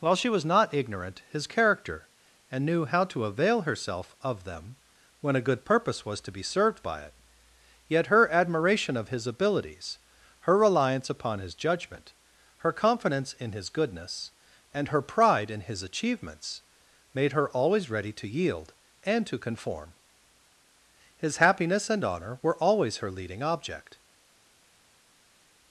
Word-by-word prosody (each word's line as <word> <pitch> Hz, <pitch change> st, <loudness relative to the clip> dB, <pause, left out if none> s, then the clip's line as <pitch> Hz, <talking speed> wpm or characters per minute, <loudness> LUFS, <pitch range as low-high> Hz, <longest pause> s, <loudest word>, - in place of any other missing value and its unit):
While 170 Hz, +3 st, +4 dB
she 245 Hz, +7 st, +1 dB
was 205 Hz, -7 st, +1 dB
not 190 Hz, +4 st, +5 dB
ignorant 95 Hz, -9 st, -4 dB
his 150 Hz, -1 st, -4 dB
character, 200 Hz, -, +2 dB, 0.4 s
and 130 Hz, +2 st, -3 dB
knew 165 Hz, 0 st, +1 dB
how 175 Hz, +4 st, +3 dB
to 155 Hz, -11 st, -5 dB
avail 185 Hz, -, +2 dB
herself 155 Hz, -6 st, -5 dB
of 125 Hz, -8 st, -5 dB
them 95 Hz, +5 st, -13 dB, 0.4 s
when 140 Hz, -2 st, 0 dB
a 130 Hz, -1 st, -1 dB
good 130 Hz, -2 st, +1 dB
purpose 230 Hz, +2 st, +1 dB
was 105 Hz, -1 st, -6 dB
to -, -, -12 dB
be 95 Hz, 0 st, -12 dB
served 215 Hz, -, +2 dB
by 75 Hz, -, -7 dB
it, 75 Hz, -, -18 dB, 0.7 s
yet 165 Hz, +1 st, +2 dB
her 225 Hz, +3 st, +8 dB
admiration 170 Hz, -, +3 dB
of 110 Hz, -, -6 dB
his 125 Hz, -2 st, -5 dB
abilities, 125 Hz, -, -2 dB, 0.4 s
her 175 Hz, +3 st, +5 dB
reliance 135 Hz, -11 st, +4 dB
upon 110 Hz, -, -4 dB
his 95 Hz, -3 st, -10 dB
judgment, 155 Hz, -, -4 dB, 0.4 s
her 165 Hz, 0 st, 0 dB
confidence 195 Hz, -, +1 dB
in 120 Hz, -5 st, -9 dB
his 100 Hz, -4 st, -8 dB
goodness, 90 Hz, -, -4 dB, 0.4 s
and 145 Hz, 0 st, -3 dB
her 150 Hz, -1 st, +1 dB
pride 210 Hz, -, +4 dB
in 105 Hz, -1 st, -8 dB
his 95 Hz, 0 st, -8 dB
achievements, 95 Hz, -, -5 dB, 0.5 s
made 140 Hz, +1 st, +1 dB
her 150 Hz, -2 st, +1 dB
always 180 Hz, -, +2 dB
ready 105 Hz, -1 st, -3 dB
to 105 Hz, 0 st, -11 dB
yield 110 Hz, -, -3 dB, 0.3 s
and 215 Hz, +3 st, +1 dB
to 130 Hz, -, -4 dB
conform. 85 Hz, -10 st, -8 dB, 1.2 s
His 155 Hz, -3 st, -3 dB
happiness 190 Hz, +4 st, +5 dB
and 215 Hz, -3 st, 0 dB
honor 100 Hz, +9 st, -5 dB
were 165 Hz, +2 st, +1 dB
always 175 Hz, -, +3 dB
her 100 Hz, -4 st, -6 dB
leading 95 Hz, +6 st, -10 dB
object. 165 Hz, +2 st, -5 dB
145 Hz, 150 wpm, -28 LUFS, -, 1.2 s, her